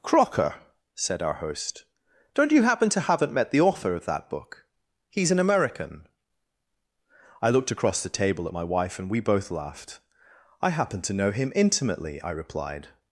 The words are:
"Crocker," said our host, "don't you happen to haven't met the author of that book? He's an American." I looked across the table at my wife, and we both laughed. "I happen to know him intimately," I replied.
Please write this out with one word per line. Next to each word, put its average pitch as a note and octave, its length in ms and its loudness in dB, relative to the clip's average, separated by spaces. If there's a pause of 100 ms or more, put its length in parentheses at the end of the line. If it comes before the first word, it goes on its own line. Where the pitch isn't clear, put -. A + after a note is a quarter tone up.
"Crocker," A2+ 520 2 (400)
said - 260 -4
our D#2 140 -2
host, - 500 -8 (480)
"don't D4 180 2
you D4 120 8
happen A3+ 260 4
to G3+ 120 0
haven't D#3+ 320 2
met B2 180 0
the C#3 100 4
author E3 340 2
of E2+ 100 -8
that - 240 -4
book? - 360 -10 (440)
He's F#3 220 0
an F3+ 80 4
American." E3 680 0 (1300)
I A2 80 2
looked B2 220 2
across G#2+ 320 0
the F#2+ 60 -6
table F#2 380 0
at F2 80 -8
my F2 120 -6
wife, F2+ 360 -2
and F#2+ 100 -8
we A2 100 0
both G#2 320 0
laughed. D2+ 480 -10 (600)
"I F#3 80 2
happen D3+ 340 -4
to G#2 100 -4
know G2 180 2
him C3 240 -2
intimately," A2 680 0
I F2 100 -8
replied. D2 580 -8 (220)